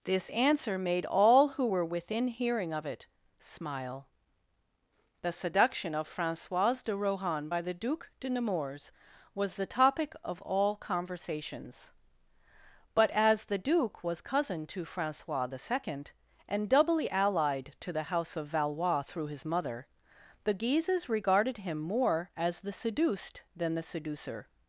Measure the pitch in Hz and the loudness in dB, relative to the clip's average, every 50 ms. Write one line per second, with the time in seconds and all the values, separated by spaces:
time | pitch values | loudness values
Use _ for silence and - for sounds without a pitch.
0 | _ - 190 185 - - - 226 247 285 311 - - 220 190 185 185 180 180 180 | _ 0 0 0 0 -2 -2 2 4 4 4 2 0 -4 -2 -2 0 2 2 2
1 | - - - 190 202 226 247 269 294 277 277 - 262 226 190 180 170 165 175 170 | 0 2 4 6 8 8 8 8 8 6 2 0 0 2 2 2 0 0 -2 -4
2 | - - 214 226 254 254 226 - 247 240 240 226 185 160 160 156 151 151 123 - | -4 -2 -2 -2 0 -2 -2 -2 -2 0 0 0 -2 -2 -4 -4 -4 -4 -8 -8
3 | - _ _ _ _ _ _ _ - - - - 165 151 143 135 131 127 127 135 | -12 _ _ _ _ _ _ _ -18 -16 -12 -8 -6 -6 -4 -4 -6 -6 -8 -10
4 | 139 _ _ _ _ _ _ _ _ _ _ _ _ _ _ _ _ _ _ _ | -12 _ _ _ _ _ _ _ _ _ _ _ _ _ _ _ _ _ _ _
5 | _ _ _ _ - 175 170 - - 170 156 190 220 254 - - - 170 151 156 | _ _ _ _ -6 -6 -4 -2 -4 0 4 4 4 4 2 -4 -4 -2 -2 -2
6 | 156 - - - 175 165 165 - - - 185 180 196 226 262 254 - 226 202 196 | -4 -4 -4 -2 0 0 -2 -4 -6 -2 0 2 2 2 2 0 -2 -2 -2 0
7 | 208 196 196 185 190 180 160 151 147 156 175 170 170 180 180 175 220 240 311 320 | 0 0 0 0 -2 -2 -2 -2 -2 -2 -2 -2 -2 -4 -6 -4 -2 -2 -2 -4
8 | - - _ _ - 262 254 247 240 220 190 165 143 135 139 143 - - _ _ | -6 -20 _ _ -4 -4 -2 -2 0 0 0 -2 -2 -4 -6 -10 -14 -18 _ _
9 | - - - - - _ _ 196 202 190 - - 196 190 - 233 262 269 269 - | -20 -20 -20 -20 -20 _ _ -2 -2 -2 -2 -4 -4 -4 4 6 6 6 6 2
10 | 311 - - - - - 175 175 - - 185 196 202 208 208 - - - 202 175 | -4 -4 -6 -10 -8 -8 -8 -6 -4 -2 0 2 2 2 0 -2 -4 -2 -2 -2
11 | 180 175 180 170 - - 156 151 151 - 147 123 123 123 - - - - - - | -2 -4 -8 -8 -6 -6 -6 -4 -4 -8 -8 -10 -10 -12 -14 -16 -18 -20 -20 -20
12 | _ _ _ _ _ _ _ _ _ _ _ - - - - - _ _ _ 220 | _ _ _ _ _ _ _ _ _ _ _ -20 -20 -20 -20 -20 _ _ _ 4
13 | 220 - - 214 220 220 220 208 - - 202 196 185 262 330 339 262 202 - - | 4 4 4 4 4 4 4 2 0 -4 -4 -2 0 2 2 4 2 0 -2 -6
14 | - 170 170 - - - 269 285 294 - 180 160 - - - 190 165 - - 190 | -4 -4 -4 -4 -6 -2 0 0 0 0 -4 -4 -4 -6 -6 -8 -8 -6 -4 -4
15 | 160 156 151 - - - 151 135 127 127 131 127 - - 233 269 - 202 147 139 | -4 -4 -4 -8 -6 -4 -2 -2 -2 -2 -4 -10 -4 -4 -4 -4 -2 -4 -6 -6
16 | 143 - _ _ _ _ _ _ _ - - 208 208 196 262 277 302 320 330 320 | -8 -12 _ _ _ _ _ _ _ -4 -2 -2 2 4 6 6 6 4 2 0
17 | 285 - - 190 196 202 196 170 151 147 139 135 131 - - _ - 185 156 156 | 0 -2 0 2 2 2 2 2 2 2 0 -2 -4 -10 -16 _ -10 -4 -4 -4
18 | 151 - 185 170 165 - - 165 151 147 160 156 147 147 147 151 175 180 165 143 | -4 0 -2 -2 -2 -2 -6 -8 -6 -2 0 0 0 0 0 0 0 2 2 0
19 | 139 - - 165 151 147 151 139 - 156 165 180 170 135 117 120 127 _ _ _ | -2 -4 -6 -6 -6 -6 -6 -6 -4 -2 -2 0 0 -2 -6 -6 -10 _ _ _
20 | _ _ - - - - - _ _ 214 208 180 226 240 277 320 320 - 370 349 | _ _ -20 -20 -20 -20 -20 _ _ -2 0 0 2 2 2 2 2 2 0 0
21 | - - 226 220 - 190 190 196 220 254 240 - 190 190 156 151 151 165 202 247 | 0 0 -2 0 4 4 4 6 4 2 -2 -4 -4 -4 -4 -2 -2 -2 0 2
22 | 262 214 165 165 180 - _ 160 170 175 170 - - 196 196 - - 226 214 277 | 2 4 2 2 -2 -6 _ -2 -2 -2 -2 -2 -8 -8 -8 -4 -4 -2 0 2
23 | 330 330 302 285 - - - - - _ _ 165 170 160 165 165 160 - - 165 | 2 2 2 -2 -6 -12 -12 -16 -20 _ _ -4 -2 0 0 -2 -4 -4 -8 -6
24 | 151 151 151 - - 139 113 107 - _ _ _ _ | -4 -4 -6 -6 -6 -6 -8 -8 -10 _ _ _ _